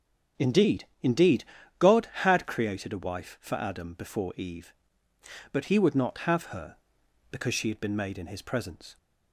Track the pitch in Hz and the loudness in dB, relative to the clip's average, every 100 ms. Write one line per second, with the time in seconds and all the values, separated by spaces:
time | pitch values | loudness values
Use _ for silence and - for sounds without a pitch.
0 | _ _ _ _ 123 123 208 - - _ | _ _ _ _ 2 4 4 0 -6 _
1 | 135 120 180 180 - - - _ 175 226 | 0 6 6 6 0 -20 -20 _ 6 6
2 | - - 190 180 - - 110 95 - 98 | 2 -2 2 2 2 -4 -2 -4 -6 -6
3 | 90 90 92 - - - 104 95 85 87 | -6 -8 -10 -20 -8 -4 -4 -6 -10 -12
4 | 104 117 90 - 92 85 - _ _ _ | -8 -6 -6 -6 -10 -10 -16 _ _ _
5 | _ _ - - - - - 202 175 139 | _ _ -20 -20 -6 -6 2 4 4 2
6 | 123 - - 170 - 95 76 - _ _ | -2 -2 -2 -2 -2 -12 -12 -18 _ _
7 | _ _ _ - 127 - 113 107 107 104 | _ _ _ -6 -4 -2 -4 -4 -4 -2
8 | 98 95 87 98 - 123 98 76 - - | -4 -8 -10 -12 -6 -6 -6 -14 -20 -20
9 | _ _ _ | _ _ _